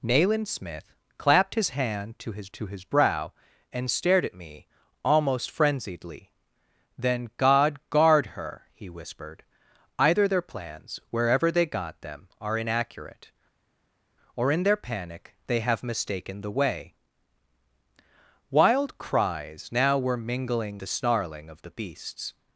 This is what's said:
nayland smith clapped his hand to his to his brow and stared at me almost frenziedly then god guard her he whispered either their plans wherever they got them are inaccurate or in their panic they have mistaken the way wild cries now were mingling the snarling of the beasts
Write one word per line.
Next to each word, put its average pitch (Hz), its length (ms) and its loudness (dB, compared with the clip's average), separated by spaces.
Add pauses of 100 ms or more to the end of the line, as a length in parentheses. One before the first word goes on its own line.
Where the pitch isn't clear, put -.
nayland 180 440 2
smith - 480 -10 (220)
clapped 160 380 4
his 214 140 0
hand 110 500 -4
to - 120 -6
his 98 220 -10
to - 120 -6
his 92 180 -10
brow 98 480 2 (400)
and 127 180 -4
stared 175 360 2
at - 80 -6
me 80 320 -16 (360)
almost 143 480 2
frenziedly 104 800 -2 (680)
then 123 400 -2
god 139 400 4 (100)
guard 156 380 6
her - 480 -10
he 98 160 -12
whispered 80 540 -14 (540)
either 170 300 4
their 185 140 2
plans 82 580 -12 (100)
wherever 120 400 4
they 170 140 2
got 87 380 -4
them 76 260 -12 (100)
are 107 200 -2
inaccurate 113 760 -4 (1040)
or 127 160 0
in 170 120 0
their 202 140 4
panic 90 580 -10 (100)
they 120 140 0
have 117 240 0
mistaken 101 580 -6
the 104 80 -6
way 104 460 -2 (1500)
wild 226 480 4
cries 80 720 -2
now 135 280 2
were 127 180 0
mingling 117 640 -4
the 98 100 -8
snarling 85 640 -2
of 78 140 -16
the - 80 -12
beasts - 640 -10 (240)